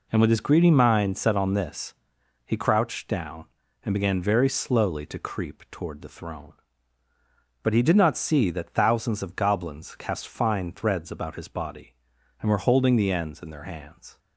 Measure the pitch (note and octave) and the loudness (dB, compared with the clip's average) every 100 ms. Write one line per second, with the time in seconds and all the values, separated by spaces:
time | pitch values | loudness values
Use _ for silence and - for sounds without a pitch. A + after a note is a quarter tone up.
0 | _ A2 A2 A2+ - D#3 F3 C#3+ A#2+ A2 | _ 2 4 2 4 4 6 6 6 4
1 | G2 F#2+ A#2 G2+ F#2+ G2+ D#2 - - _ | 0 0 0 0 0 0 -2 -8 -16 _
2 | _ _ _ _ _ A2 - A2 A#2 - | _ _ _ _ _ -2 2 2 0 -8
3 | - F#2+ D#2 D#2+ D#2+ _ _ _ - G2 | -6 -6 -6 -12 -16 _ _ _ -4 0
4 | G2+ F#2+ F#2 A2+ C3+ - - A#2+ G#2 D2+ | 0 0 0 2 0 -2 0 2 2 -2
5 | D2+ F2 - - E2 - - - F2 D2+ | -8 -10 -10 -8 -8 -10 -20 -10 -8 -8
6 | D#2 - E2+ D2+ D2 - _ _ _ _ | -16 -12 -12 -12 -16 -20 _ _ _ _
7 | _ _ _ _ _ _ A2+ A2+ B2 G3+ | _ _ _ _ _ _ 0 2 4 4
8 | F3 - - D3+ F#2+ E2+ - - G#2+ A#2 | 4 0 0 2 2 -2 -4 0 2 2
9 | A#2+ G#2 F2+ - G2+ G2 E2 D2 D#2+ - | -2 -4 -6 -2 0 0 -4 -10 -14 -12
10 | - F#2+ - - A#2 G2+ F2+ - A2 F#2 | -8 -8 -10 -2 -2 0 -4 -2 -2 -2
11 | D#2+ - D#2+ E2 E2 F2+ D#2+ D2 - _ | -4 -8 -8 -8 -10 -8 -8 -10 -20 _
12 | _ _ _ _ G#2+ G2+ - C3 B2+ A#2+ | _ _ _ _ 0 2 4 4 4 2
13 | G2 F2+ D#2+ D2+ E2 D2 D#2+ D#2+ C#2+ - | 2 0 -4 -8 -14 -12 -10 -12 -14 -20
14 | - - _ | -20 -20 _